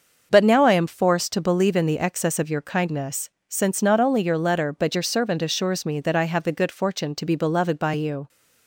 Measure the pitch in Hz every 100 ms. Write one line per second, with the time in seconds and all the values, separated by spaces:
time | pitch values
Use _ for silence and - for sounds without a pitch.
0 | _ _ _ 202 214 240 277 180 170 -
1 | 180 175 - 190 170 180 196 185 160 156
2 | 180 - 170 - 156 151 - 190 175 147
3 | 135 - - _ _ - 196 - 202 220
4 | 262 254 175 160 170 175 147 147 160 180
5 | 165 226 233 165 160 - 185 185 160 151
6 | 165 165 165 170 170 151 185 - 190 -
7 | 151 147 156 160 156 170 175 151 156 151
8 | 151 143 139 _ _ _